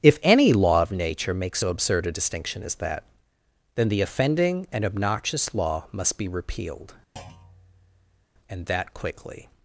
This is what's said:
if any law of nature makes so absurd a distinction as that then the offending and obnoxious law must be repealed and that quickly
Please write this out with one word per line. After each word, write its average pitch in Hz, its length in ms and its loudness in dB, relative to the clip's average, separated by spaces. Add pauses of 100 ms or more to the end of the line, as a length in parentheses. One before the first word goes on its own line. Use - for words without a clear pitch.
if 151 200 10
any 226 280 6
law 90 300 6
of 85 100 0
nature 87 420 -4
makes 92 260 -4
so 92 140 0
absurd 87 360 0
a 87 80 -2
distinction 92 500 -6
as - 140 -8
that 80 260 -6 (760)
then 113 120 2
the 101 140 2
offending 175 680 0
and - 140 -2
obnoxious 104 720 -4
law 80 360 -2
must - 280 -4
be 98 100 -4
repealed 87 640 -8 (1600)
and 87 180 -10
that 90 280 -4
quickly - 540 -10 (160)